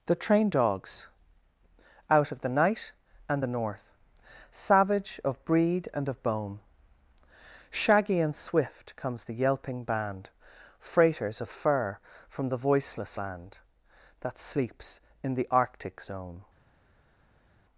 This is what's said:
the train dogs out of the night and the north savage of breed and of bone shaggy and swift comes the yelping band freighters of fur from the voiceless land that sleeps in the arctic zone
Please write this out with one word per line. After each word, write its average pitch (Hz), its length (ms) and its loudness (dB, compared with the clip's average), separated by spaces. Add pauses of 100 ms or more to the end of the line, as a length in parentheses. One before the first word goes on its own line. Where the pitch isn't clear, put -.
the - 80 4
train 214 340 2
dogs 117 600 0 (1000)
out 151 220 4
of 127 100 -10
the 127 80 -2
night 160 420 0 (380)
and 143 140 0
the 127 80 -2
north 117 460 -6 (540)
savage 196 760 2
of 135 200 -4
breed 170 480 2
and 143 140 -4
of 131 160 -6
bone 107 380 -4 (1080)
shaggy 202 520 2
and 151 120 0
swift - 600 -2
comes 123 300 -8
the 113 100 -8
yelping 127 480 -2
band 107 480 -6 (480)
freighters 151 640 2
of 113 80 -6
fur 123 500 0 (300)
from 135 200 -6
the 127 80 -2
voiceless 139 600 0
land 95 440 -10 (600)
that - 180 -6
sleeps - 640 -2 (220)
in 135 120 -2
the 123 140 -2
arctic - 520 0
zone 92 440 -10 (1300)